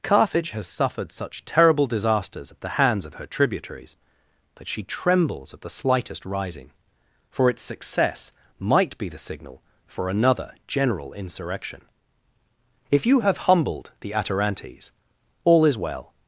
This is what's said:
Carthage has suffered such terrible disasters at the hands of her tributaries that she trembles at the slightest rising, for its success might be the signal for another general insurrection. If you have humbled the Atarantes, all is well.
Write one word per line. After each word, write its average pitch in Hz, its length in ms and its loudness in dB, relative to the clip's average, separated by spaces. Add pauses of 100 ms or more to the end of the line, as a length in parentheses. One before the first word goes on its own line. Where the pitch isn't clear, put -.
Carthage 202 480 2
has 107 160 -6
suffered 120 440 -2
such - 340 -8
terrible 160 400 4
disasters 107 640 -2
at - 120 -16
the - 140 -8
hands 113 300 2
of - 100 -14
her 73 120 -10
tributaries 87 680 -4 (580)
that - 140 -14
she 110 140 -6
trembles 147 720 0
at - 80 -16
the - 80 -10
slightest - 560 -2
rising, 92 460 -6 (580)
for 127 200 2
its 120 140 0
success - 680 -2 (280)
might 135 380 2
be 98 120 -6
the 80 100 -10
signal 71 420 -8 (260)
for 92 220 -4
another 113 440 2 (140)
general 95 460 -2
insurrection. 92 680 -8 (1080)
If 143 140 4
you 247 160 4
have - 280 2
humbled 113 420 2 (100)
the 101 120 -6
Atarantes, 101 760 -2 (540)
all 165 200 6
is 135 120 4
well. 73 360 -6 (140)